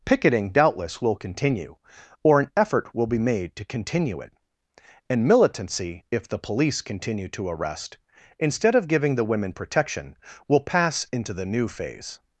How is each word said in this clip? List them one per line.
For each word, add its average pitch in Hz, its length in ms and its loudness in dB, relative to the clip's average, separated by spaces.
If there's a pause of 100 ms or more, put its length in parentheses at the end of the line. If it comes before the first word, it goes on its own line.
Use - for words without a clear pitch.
Picketing 120 460 2
doubtless 98 500 2
will 113 140 0
continue, 92 600 -4 (480)
or 147 160 8
an 139 180 0
effort 202 380 0
will 117 120 0
be 117 120 0
made 110 360 -2
to 104 100 -10
continue 120 560 -4
it; 58 120 -16 (760)
and 120 180 2
militancy, 101 840 2
if - 180 -2
the 104 120 -4
police 135 420 -2
continue 101 480 -6
to 92 200 -6
arrest, 78 480 -8 (420)
instead 185 360 2
of 214 120 2
giving 147 280 2
the 120 100 0
women 104 280 -2
protection, 87 640 -4 (320)
will 139 140 4
pass 170 520 0
into 113 200 -4
the 92 120 -4
new 113 220 0
phase. - 520 -10 (220)